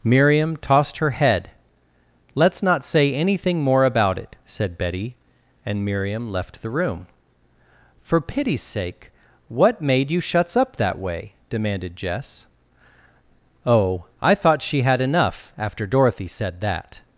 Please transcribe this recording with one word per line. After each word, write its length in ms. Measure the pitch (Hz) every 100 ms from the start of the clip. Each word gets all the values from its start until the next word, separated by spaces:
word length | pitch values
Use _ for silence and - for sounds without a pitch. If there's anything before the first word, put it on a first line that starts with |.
Miriam 540 | 113 131 143 151 160 156
tossed 400 | - 139 147 -
her 140 | 156
head. 400 | 120 143 95 - _ _ _ _ _ _ _ _
"Let's 300 | - 175 -
not 220 | 190 160
say 280 | - 160 143
anything 500 | 131 180 196 185 175
more 220 | 139 131
about 320 | 131 117 101 92
it," 180 | 92 -
said 320 | - - 101 85
Betty; 380 | 90 92 113 - _ _ _ _
and 200 | - 104
Miriam 460 | 101 101 98 107 117
left 300 | 92 90 -
the 80 | 117
room." 380 | 131 175 90 92 _ _ _ _ _ _ _ _ _
For 180 | - 165
pity's 440 | - - 277 131
sake, 480 | - 107 90 - - _ _ _ _
what 340 | 117 202 233
made 280 | 147 131 139
you 100 | 175
shuts 380 | - 170 175 247
up 200 | 262 -
that 200 | 98 -
way," 360 | 92 85 101 _ _
demanded 460 | 113 107 98 90
Jess." 520 | 87 92 95 - - - _ _ _ _ _ _ _ _ _ _ _
Oh, 400 | 123 117 95 92 - _
I 140 | 151
thought 260 | 202 170 151
she 220 | - 143
had 180 | 131 127
enough 500 | 131 170 107 - - -
after 280 | 107 -
Dorothy 420 | 101 131 127 - 92
said 340 | - 101 90
that. 400 | 104 85 - - _